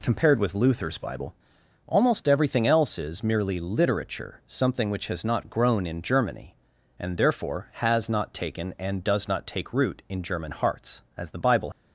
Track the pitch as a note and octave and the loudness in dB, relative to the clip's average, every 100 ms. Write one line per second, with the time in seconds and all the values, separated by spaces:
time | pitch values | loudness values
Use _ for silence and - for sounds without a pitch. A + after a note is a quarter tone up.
0 | - A2 D#3+ B2+ G2 G2+ B2+ B2 E2 - | 0 4 4 4 2 4 2 2 -2 -4
1 | - C2 C2+ - _ _ _ _ - G3 | -6 -6 -8 -10 _ _ _ _ 0 2
2 | B3 A3+ C#3+ C#3 D3+ B2 A2+ D#3+ D3 - | 4 2 2 2 4 2 4 4 2 0
3 | D2+ E2 A2 A2 G2 F2+ E2+ A2+ E3 F2+ | -4 -2 0 2 0 -2 -2 2 2 2
4 | - - G1+ - _ - B2+ B2+ G#2+ G2+ | -4 -10 -12 -14 _ 0 0 2 -2 -2
5 | - E2+ A2 A#2 - A2 A#2+ A2 F2 E2+ | -4 -4 -2 -2 -2 0 2 2 0 -4
6 | - C3 G2+ A1+ A1 _ _ _ _ _ | 0 0 0 -6 -16 _ _ _ _ _
7 | F2+ F2+ C#3 - D#2 E2 - - A#2 A#2 | -6 2 2 2 -4 -6 -8 -2 2 2
8 | G#2+ A2 - - E2+ - F2+ - F#2+ G2 | 0 -2 -2 -6 -6 -6 -8 -6 -4 -2
9 | F2+ G#2 - F#2+ - G2 F2 B2+ A#2 - | 0 0 0 -4 -4 -8 -4 0 0 -2
10 | _ F#2 E2+ F2 D#2 - A2+ - - - | _ -6 -4 -4 -6 -2 -2 -2 -10 -12
11 | _ - F2 F2 B2 A#2 D#2+ - _ | _ -12 -10 -2 2 2 0 -10 _